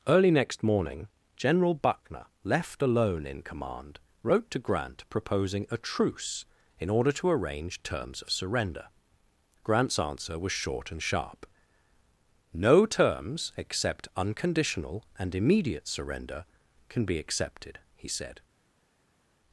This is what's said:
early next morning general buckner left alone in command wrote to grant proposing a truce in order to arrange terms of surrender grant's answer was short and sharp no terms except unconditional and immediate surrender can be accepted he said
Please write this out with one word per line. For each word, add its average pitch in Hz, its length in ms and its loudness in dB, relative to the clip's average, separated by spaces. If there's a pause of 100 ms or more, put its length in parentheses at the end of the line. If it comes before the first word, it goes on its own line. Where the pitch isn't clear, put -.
early 185 240 6
next 143 320 2
morning 92 440 2 (300)
general 175 380 4
buckner 110 500 -2 (180)
left 127 380 0
alone 113 460 2
in 69 160 -10
command 67 560 -10 (240)
wrote 185 280 2
to 139 80 -2
grant 78 520 -2
proposing 98 580 -2
a 117 80 -4
truce - 680 -2 (340)
in 82 100 -4
order 123 220 4
to 180 180 -2
arrange 82 540 -2
terms 65 400 -8
of - 80 -10
surrender 95 540 -2 (800)
grant's 117 360 4
answer 80 400 -4
was 92 120 -2
short - 400 -4
and 82 120 -8
sharp - 420 -2 (1040)
no 135 360 6
terms 107 720 0
except - 580 -4
unconditional 104 920 -2 (140)
and 92 160 -2
immediate 120 520 2
surrender 69 580 -8 (440)
can 120 160 -2
be 87 140 0
accepted - 580 -6 (180)
he - 120 -16
said - 340 -8 (1120)